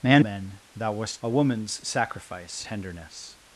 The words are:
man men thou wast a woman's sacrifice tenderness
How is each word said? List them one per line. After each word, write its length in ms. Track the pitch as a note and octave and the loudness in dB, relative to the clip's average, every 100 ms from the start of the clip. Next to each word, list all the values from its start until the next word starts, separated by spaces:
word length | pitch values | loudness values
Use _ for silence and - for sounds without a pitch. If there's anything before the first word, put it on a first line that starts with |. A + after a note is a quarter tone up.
man 200 | B2+ C#3+ | 8 8
men 420 | A2 G2 G2 G2 - G#2 | 6 -2 -10 -14 -18 -4
thou 160 | A2 | -2
wast 260 | G#2+ A2 - | -2 -4 -4
a 80 | A#2 | 0
woman's 560 | B2+ C#3+ A2+ G#2+ - - | 2 2 2 -4 -8 -4
sacrifice 800 | C3 A2+ - - F2+ F2 - | -2 -2 -4 -12 -14 -12 -12
tenderness 800 | - G#2+ F#2+ E2+ D#2+ - - - - | -8 -8 -8 -10 -14 -16 -18 -20 -20